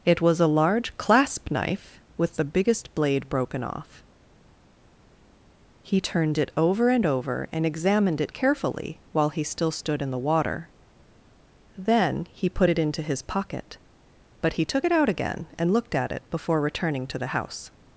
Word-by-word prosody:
It 170 Hz, 0 st, +4 dB
was 170 Hz, 0 st, +4 dB
a 170 Hz, -, +6 dB
large 160 Hz, +10 st, +2 dB
clasp 250 Hz, +7 st, +4 dB
knife -, -, -3 dB, 0.2 s
with 170 Hz, 0 st, -1 dB
the 155 Hz, -, 0 dB
biggest 190 Hz, +10 st, 0 dB
blade 140 Hz, -3 st, 0 dB
broken 130 Hz, -3 st, -2 dB
off. -, -, -10 dB, 1.8 s
He 195 Hz, -1 st, 0 dB
turned 155 Hz, -4 st, 0 dB
it 150 Hz, -, 0 dB
over 195 Hz, +10 st, +4 dB
and 245 Hz, -5 st, +3 dB
over 130 Hz, -4 st, -1 dB
and 160 Hz, 0 st, -1 dB
examined 175 Hz, +1 st, +2 dB
it 150 Hz, -, -2 dB
carefully 270 Hz, -, -1 dB
while 150 Hz, -1 st, +2 dB
he 155 Hz, 0 st, -3 dB
still 160 Hz, +1 st, -2 dB
stood 150 Hz, -2 st, -3 dB
in 140 Hz, -2 st, -3 dB
the 125 Hz, 0 st, -4 dB
water. 160 Hz, +2 st, 0 dB, 1.1 s
Then 190 Hz, -3 st, +1 dB
he 185 Hz, -, -2 dB
put 180 Hz, -1 st, +3 dB
it 170 Hz, -1 st, +2 dB
into 155 Hz, 0 st, 0 dB
his 140 Hz, -4 st, -3 dB
pocket, 195 Hz, +6 st, -6 dB, 0.6 s
but 165 Hz, -1 st, +1 dB
he 160 Hz, -, 0 dB
took 275 Hz, +5 st, 0 dB
it 345 Hz, -, +2 dB
out 310 Hz, -4 st, +4 dB
again 170 Hz, -2 st, -2 dB
and 170 Hz, +2 st, +1 dB
looked 235 Hz, +2 st, 0 dB
at -, -, 0 dB
it -, -, -8 dB
before 165 Hz, -1 st, 0 dB
returning 150 Hz, -2 st, -2 dB
to -, -, -6 dB
the -, -, -4 dB
house. -, -, -5 dB
165 Hz, 170 wpm, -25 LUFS, 150-195 Hz, 1.8 s, a